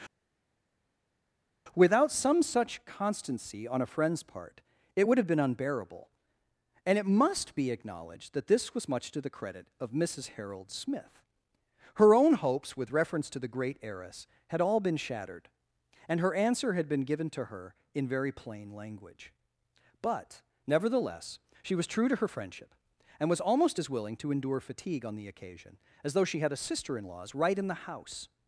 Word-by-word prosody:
Without 210 - +7
some 295 +5 +5
such 245 -6 0
constancy 130 - -5
on 130 +1 -1
a - - -1
friend's 160 0 0
part, - - -16 0.3
it 200 +2 +5
would 250 +2 +6
have 240 - +4
been 165 -3 +3
unbearable. 135 +1 -3 0.7
And 190 +3 +4
it 205 - -2
must 280 - +3
be 135 -3 -1
acknowledged 85 -7 -10
that 145 - -4
this 215 +4 +3
was 235 - -4
much 125 - -3
to 150 - -4
the 140 0 -7
credit 90 -5 -11
of 130 -1 -8
Missus 155 -4 -2
Harold 100 -2 -12
Smith. 275 - -7 0.7
Her 215 0 +11
own 295 +7 +8
hopes 135 - -2
with 130 -1 -6
reference 160 -1 +1
to - - -7
the 130 -1 -6
great 130 +3 -4
heiress 90 -4 -12 0.2
had 165 0 -3
all 205 +6 +4
been 180 -5 0
shattered, 125 -9 -8 0.6
and 165 +1 +1
her 185 +2 +2
answer 230 +2 +2
had 165 -4 -1
been 145 -2 0
given 150 +4 -2
to 135 -5 -6
her 95 -3 -14 0.2
in 140 -2 -1
very 135 +1 -1
plain 105 -5 -14
language. 105 0 -15 0.7
But, - - -4 0.2
nevertheless, 230 - 0 0.2
she 190 - -2
was 170 -2 0
true 225 +3 +1
to 260 - +2
her 215 -2 0
friendship, 95 - -12 0.4
and 150 +2 0
was 175 - +2
almost 255 - +3
as 165 -5 -2
willing 115 -4 -5
to 145 +3 -3
endure 135 -1 -1
fatigue 150 -7 -7
on 110 - -7
the 105 -1 -11
occasion 95 0 -17 0.2
as 145 0 -4
though 195 - +5
she 165 -3 -2
had 150 -2 +1
a 140 - -5
sister 150 - -4
in 105 - -11
law's 90 +6 -13
right 170 +7 +2
in 195 -1 -2
the 180 - -6
house. - - -11
145 Hz, 180 wpm, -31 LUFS, 120-195 Hz, 0.7 s, Her